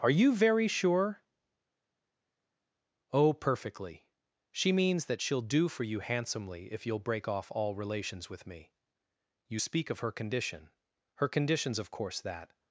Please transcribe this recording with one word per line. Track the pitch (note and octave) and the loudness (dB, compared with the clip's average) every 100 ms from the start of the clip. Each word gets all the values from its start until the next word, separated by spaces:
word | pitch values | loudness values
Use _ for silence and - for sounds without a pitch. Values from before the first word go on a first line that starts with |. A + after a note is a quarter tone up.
"Are | A#2+ | 6
you | D3+ C4+ | 6 6
very | A3+ A3 A3 A3+ | 6 6 6 2
sure?" | - F3+ F3+ G3+ G3+ _ _ _ _ _ _ _ _ _ _ _ _ _ _ _ _ _ _ _ | 2 4 4 2 -2 _ _ _ _ _ _ _ _ _ _ _ _ _ _ _ _ _ _ _
"Oh | C#3 D3+ | 4 4
perfectly. | D3 - B2+ G#2+ - F#2 E2 _ _ _ _ _ | 4 0 0 -4 -10 -12 -12 _ _ _ _ _
She | - F#3 | -2 2
means | F#3 F#3 F3+ | 4 2 0
that | - A#2 | -2 -4
she'll | - C3+ A2 | 0 -2 2
'do' | C#3+ E3+ | 2 2
for | - | -2
you | A2+ G#2+ | -4 -4
handsomely | - A#2+ A#2 A2+ F#2+ F2 G2+ | -2 -4 -2 -6 -8 -10 -8
if | G#2+ | -6
you'll | A#2 G#2+ | -4 -4
break | G#2 A2 A2 | -2 -2 -2
off | G2+ - | -4 -4
all | A2+ G#2+ G2+ | -4 -2 -4
relations | G#2 G#2+ G2 F#2+ - | -4 -4 -6 -10 -12
with | F#2 - | -14 -12
me. | E2+ D#2+ _ _ _ _ _ _ _ _ | -16 -16 _ _ _ _ _ _ _ _
You | A2 | -6
speak | - E3 D#3 | -2 -4 -2
of | A2+ | -4
her | A#2 | -4
condition. | - A2 B2+ - D#2+ D#2 _ _ _ _ - | -6 -4 -2 -4 -8 -18 _ _ _ _ -4
Her | C#3 | 0
condition's | D3+ D3 D#3 C3+ G#2+ | 2 0 0 0 -4
of | G2+ | -6
course | - G2 - | -6 -6 -6
that." | G2 E2+ D#2+ _ _ | -8 -10 -14 _ _